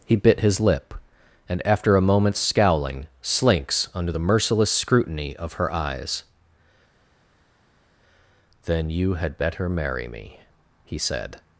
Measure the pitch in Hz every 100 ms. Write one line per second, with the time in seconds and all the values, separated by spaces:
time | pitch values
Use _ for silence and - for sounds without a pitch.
0 | - 110 113 - 107 95 107 76 _ -
1 | _ _ _ _ - 90 - 107 110 98
2 | 95 101 104 101 - - 101 78 69 67
3 | 76 _ - - 131 87 71 - - 92
4 | 87 78 85 107 - 110 104 - - 123
5 | - 76 73 - 82 - 87 82 73 65
6 | - - _ _ _ _ _ _ _ _
7 | _ _ _ _ _ _ _ _ _ _
8 | _ _ _ _ _ _ - 82 80 82
9 | 92 85 82 69 80 - 90 87 71 64
10 | 60 58 50 - _ _ _ _ _ 78
11 | - 65 - - _